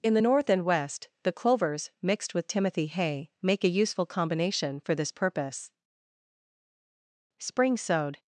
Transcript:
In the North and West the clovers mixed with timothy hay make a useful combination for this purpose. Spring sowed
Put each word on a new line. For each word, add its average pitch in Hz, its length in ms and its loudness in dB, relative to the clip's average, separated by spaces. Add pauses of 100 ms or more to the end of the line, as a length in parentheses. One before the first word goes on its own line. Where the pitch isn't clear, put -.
In 220 120 4
the 220 60 4
North 262 300 4
and 190 140 4
West 165 460 0 (160)
the 180 80 2
clovers 185 580 0 (100)
mixed 190 320 -2
with 170 140 -2
timothy 185 400 0
hay 151 440 -4 (120)
make 190 220 2
a 180 100 2
useful 196 320 0
combination 165 760 -2
for 165 100 0
this 147 160 -2
purpose. 147 600 -4 (1700)
Spring 254 400 -2
sowed 147 400 -2 (160)